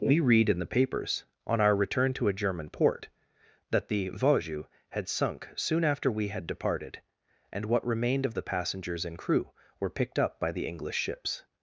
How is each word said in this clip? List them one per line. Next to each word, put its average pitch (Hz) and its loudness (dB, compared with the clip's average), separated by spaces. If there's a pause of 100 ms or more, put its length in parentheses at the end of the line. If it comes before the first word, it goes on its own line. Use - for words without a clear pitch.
We 135 4
read 117 6
in 90 4
the 87 -2
papers, 80 -2 (200)
on 110 0
our 104 6
return 127 0
to 123 0
a 98 2
German 95 -4
port, - 2 (600)
that 107 0
the 98 0
"Vosges" 92 0 (240)
had 101 -4
sunk 98 -4
soon 165 0
after 143 2
we 107 -2
had 95 -6
departed, 80 -2 (500)
and 104 -4
what 117 2
remained 120 0
of 117 -4
the 113 -2
passengers 90 -4
and 82 -8
crew - 0 (260)
were 95 -2
picked - -4
up 120 -2
by 85 -2
the 82 -2
English 78 -6
ships. - -6 (200)